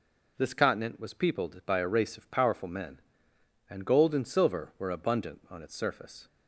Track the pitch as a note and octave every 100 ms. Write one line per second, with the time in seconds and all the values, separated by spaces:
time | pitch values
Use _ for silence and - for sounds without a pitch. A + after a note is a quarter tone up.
0 | _ _ _ - C3 - C#3 G#2+ A2+ G#2+
1 | A2 - F3 - E2+ F2+ - F#2 F2+ A2+
2 | G#2 - _ - B2+ G2+ F2+ F#2 D#2+ C#2
3 | _ _ _ _ _ _ _ G2 F#2+ C3
4 | D#3+ D3 - - F3 F2 D#2 _ F#2+ F2
5 | A#2 A#2 F2 - _ F2 D#2 - G#2+ -
6 | - - - _